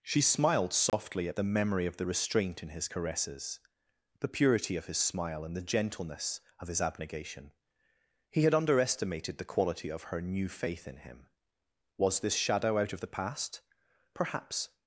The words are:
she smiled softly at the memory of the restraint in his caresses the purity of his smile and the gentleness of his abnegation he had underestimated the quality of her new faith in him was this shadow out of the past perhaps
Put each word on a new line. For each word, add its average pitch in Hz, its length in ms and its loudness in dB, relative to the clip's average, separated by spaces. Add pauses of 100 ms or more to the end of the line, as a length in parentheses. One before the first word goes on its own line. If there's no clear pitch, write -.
she - 180 2
smiled 143 520 4
softly - 560 0
at 85 80 -2
the 101 80 0
memory 101 420 2
of 85 120 -2
the 90 100 -2
restraint 90 580 0
in 80 80 -10
his 80 180 -6
caresses 80 720 -4 (640)
the - 80 -2
purity 120 460 4
of 80 120 -4
his 80 100 -4
smile 80 480 -2
and 82 100 -6
the 92 80 -4
gentleness 95 800 -2 (180)
of 87 80 -10
his 85 140 -2
abnegation 78 720 -6 (760)
he 156 160 4
had 156 100 6
underestimated 127 840 2
the - 80 -8
quality 87 460 0
of 80 140 -6
her 85 140 -4
new 95 300 -2
faith - 380 -6
in 69 100 -12
him 62 300 -18 (720)
was 95 220 4
this 104 140 0
shadow 107 440 2
out 104 120 2
of 92 100 -6
the 104 60 -6
past - 540 -6 (540)
perhaps - 560 -4 (160)